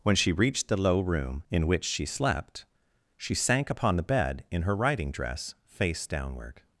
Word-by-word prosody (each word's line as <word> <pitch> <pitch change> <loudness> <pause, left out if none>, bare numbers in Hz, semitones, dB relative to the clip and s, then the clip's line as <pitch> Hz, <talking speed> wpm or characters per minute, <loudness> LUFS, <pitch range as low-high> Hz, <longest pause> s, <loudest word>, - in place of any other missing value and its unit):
When 105 -1 +4
she 95 - +5
reached 125 +7 +2
the 105 -3 +1
low 95 -1 +4
room 75 -7 -2
in 80 -2 +2
which 90 -2 +2
she - - -1
slept, - - -2 0.5
she - - -4
sank 135 +3 +3
upon 90 - +1
the 85 - -1
bed 70 -3 0
in 85 -1 -3
her 100 +3 +1
riding 120 - +1
dress 60 -2 -6
face 85 -1 -2
downward. 65 -5 -8
90 Hz, 185 wpm, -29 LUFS, 75-100 Hz, 0.5 s, she